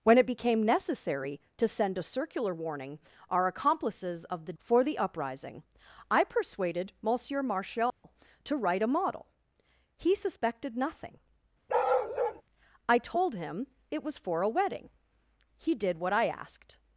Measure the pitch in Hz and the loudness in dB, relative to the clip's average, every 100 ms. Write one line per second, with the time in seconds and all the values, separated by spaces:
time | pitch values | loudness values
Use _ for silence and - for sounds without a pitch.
0 | 220 240 247 240 240 226 214 339 - 269 | 8 6 6 0 2 2 4 2 0 -4
1 | - 139 139 143 _ - 226 - 202 185 | -2 -4 -4 -8 _ -2 0 2 0 0
2 | 165 254 320 - 208 165 160 143 135 151 | -4 -4 -4 -2 -2 -2 -4 -6 -8 -12
3 | - - - 185 185 - 285 320 220 - | -16 -20 -2 2 2 2 0 2 -2 -4
4 | 180 170 - 175 160 165 - 240 262 - | -6 -6 -8 -8 -8 -14 2 4 4 0
5 | 196 165 139 135 131 135 _ _ - - | -2 -2 -6 -6 -10 -14 _ _ -20 -20
6 | - 226 381 480 - - 180 170 196 _ | 0 2 4 0 -2 -2 -2 -2 -6 _
7 | 214 240 - 277 269 190 196 226 240 - | -2 -2 -2 -4 -2 -2 -4 -2 -2 -2
8 | - _ - _ - 285 190 185 220 302 | -20 _ -20 _ -6 0 0 2 2 2
9 | 381 - - _ _ _ _ _ _ _ | 0 -4 -16 _ _ _ _ _ _ _
10 | 330 403 381 - 233 - 277 233 277 - | 0 2 0 -2 -2 -2 -6 -2 -4 -4
11 | - - _ _ _ _ _ - - - | -18 -18 _ _ _ _ _ 0 2 2
12 | - - 480 - _ _ _ _ - 240 | 0 -2 -2 -4 _ _ _ _ 2 2
13 | - 339 370 214 151 165 277 _ _ 302 | 2 0 0 -2 -6 -6 -10 _ _ -6
14 | 302 - - 165 202 269 392 - - _ | -6 -8 -4 0 0 0 -2 -4 -14 _
15 | _ _ _ _ _ _ - 254 196 165 | _ _ _ _ _ _ -4 0 0 0
16 | 180 202 214 - - - - - _ | 0 0 0 -4 -12 -14 -18 -20 _